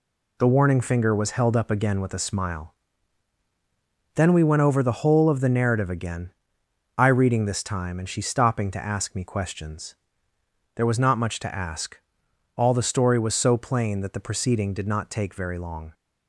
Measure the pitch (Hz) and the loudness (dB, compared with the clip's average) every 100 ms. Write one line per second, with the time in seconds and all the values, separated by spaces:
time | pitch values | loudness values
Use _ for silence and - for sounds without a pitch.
0 | _ _ _ _ 127 131 139 131 - 123 | _ _ _ _ 2 4 4 2 2 2
1 | 110 104 104 - 120 117 107 107 107 98 | 2 2 -2 0 2 2 0 -2 0 -2
2 | 95 92 - 101 90 80 80 _ _ _ | -4 -6 -6 -4 -4 -6 -10 _ _ _
3 | _ _ _ _ _ _ _ _ _ _ | _ _ _ _ _ _ _ _ _ _
4 | _ - 165 175 156 151 147 139 127 113 | _ 2 4 6 4 4 4 4 0 0
5 | 151 156 160 139 131 123 123 113 90 87 | 4 6 4 2 2 2 2 0 -2 -4
6 | 87 85 90 _ _ _ _ _ _ - | -6 -8 -10 _ _ _ _ _ _ 2
7 | 127 127 131 117 104 95 - 98 90 90 | 4 6 4 2 -2 -4 -6 -6 -6 -8
8 | 92 - - - 120 113 98 92 104 104 | -8 -8 -6 2 2 2 -4 -4 -6 -6
9 | - 98 90 101 95 - 78 78 - _ | -6 -8 -6 -6 -6 -10 -12 -12 -16 _
10 | _ _ _ _ _ _ _ - 117 113 | _ _ _ _ _ _ _ -2 -2 2
11 | 131 117 113 - - 95 87 78 - - | 0 0 -2 -4 -8 -8 -8 -8 -12 -14
12 | _ _ _ _ _ - 120 123 - - | _ _ _ _ _ -2 0 0 0 0
13 | 123 123 110 - 127 120 - 127 113 101 | 2 2 0 0 2 0 0 -4 -2 -4
14 | 98 - - 107 127 113 98 98 101 107 | -6 -8 -8 -4 -2 0 -2 -4 -4 -4
15 | - - 98 - 90 87 85 80 80 _ | -4 -6 -6 -4 -6 -6 -8 -10 -12 _
16 | _ _ | _ _